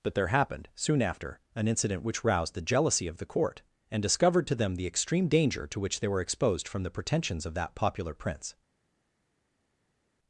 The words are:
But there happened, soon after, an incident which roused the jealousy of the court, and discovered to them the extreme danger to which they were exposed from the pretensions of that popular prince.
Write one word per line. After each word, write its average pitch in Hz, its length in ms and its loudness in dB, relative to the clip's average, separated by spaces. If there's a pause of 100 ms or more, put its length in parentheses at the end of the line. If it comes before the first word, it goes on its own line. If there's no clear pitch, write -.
But 104 120 -2
there 98 120 2
happened, 107 460 0
soon 151 280 0
after, 82 380 -4 (160)
an 110 120 0
incident 104 340 0
which 113 220 -4
roused 90 320 2
the 92 60 -4
jealousy 127 460 2
of 80 100 -6
the - 80 -8
court, - 360 -2 (300)
and 110 100 0
discovered 170 460 4
to 135 100 0
them 98 200 0
the 90 100 -4
extreme 170 420 0
danger 147 400 2
to - 120 -6
which 98 200 -2
they 107 80 0
were 98 140 0
exposed 92 460 0
from 95 160 -4
the 87 60 -4
pretensions 101 540 -2
of 82 120 -6
that 87 180 -4
popular 87 400 -2
prince. - 420 -8 (1700)